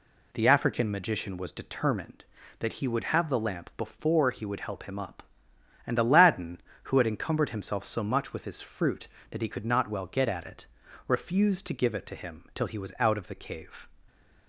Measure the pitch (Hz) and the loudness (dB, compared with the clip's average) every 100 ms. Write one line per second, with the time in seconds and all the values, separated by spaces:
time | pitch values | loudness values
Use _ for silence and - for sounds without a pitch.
0 | _ _ _ - 113 139 143 - 110 101 | _ _ _ 2 6 6 4 0 0 -2
1 | 95 107 - 92 90 - - - 147 107 | -2 -4 -4 -6 -6 -8 -10 -2 0 0
2 | 87 - - - - - 113 - 131 117 | -6 -16 -20 -20 -20 -6 -4 -2 0 0
3 | - 160 160 127 110 90 82 - 110 - | 2 0 2 0 0 -4 -10 -6 -8 -2
4 | 156 165 131 - 104 101 - 98 - 98 | 2 4 4 0 -6 -4 -6 -8 -8 -8
5 | 95 - - _ _ - _ - - 120 | -8 -12 -20 _ _ -20 _ -16 -2 2
6 | 117 151 180 98 85 87 - - - 135 | 6 8 8 6 -8 -10 -16 -20 0 2
7 | 113 110 - 156 147 110 - 101 - - | 2 0 -2 0 0 -2 -2 -4 -2 -2
8 | 104 131 - 104 104 - - - 160 98 | 0 0 -2 -8 -8 -10 -14 0 0 0
9 | - - - 110 107 117 107 120 113 101 | -10 -18 -12 -4 -4 -4 0 0 2 -4
10 | 92 131 127 87 - - - - - - | -2 0 0 -2 -6 -16 -20 -20 -20 -18
11 | - 131 - 185 208 185 - 131 120 101 | 0 0 2 2 2 2 -4 0 0 0
12 | - 95 87 78 - - 110 107 95 - | -8 -10 -10 -12 -14 -4 -4 -4 -8 0
13 | 117 104 - - - 80 76 - - - | 0 0 -4 -12 -8 -10 -10 -18 -20 -20
14 | - _ _ - | -20 _ _ -20